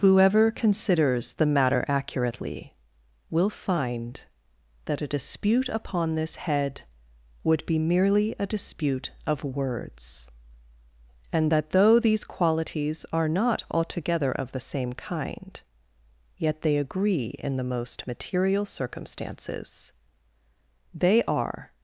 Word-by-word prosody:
Whoever 195 +3 +7
considers 180 - +2
the 155 - +3
matter 135 -4 +3
accurately, 130 -3 -3 0.6
will 175 +5 +2
find, 125 - -3 0.6
that 145 - -2
a 145 0 -4
dispute 220 - +1
upon 175 -8 -2
this 160 0 -2
head 145 -4 -2 0.6
would 160 -1 +2
be 160 -2 +1
merely 195 +6 +3
a 200 - 0
dispute 150 -10 -2
of 150 -2 -1
words, 110 - -4 1.0
and 155 -1 +3
that 155 -1 +1
though 215 +5 +7
these 220 -2 +2
qualities 160 -2 -1
are 165 -1 +1
not 210 +9 +1
altogether 165 -3 0
of 135 -1 -4
the 130 - -4
same 125 -1 -3
kind, - - -7 0.8
yet 155 0 -1
they 150 -2 +2
agree 145 - -1
in 135 -2 -3
the 130 - -2
most 125 0 -4
material 190 +10 0
circumstances. 130 -10 -5 1.0
They 205 +6 +5
are - - -3
155 Hz, 115 wpm, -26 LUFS, 135-190 Hz, 1.0 s, Whoever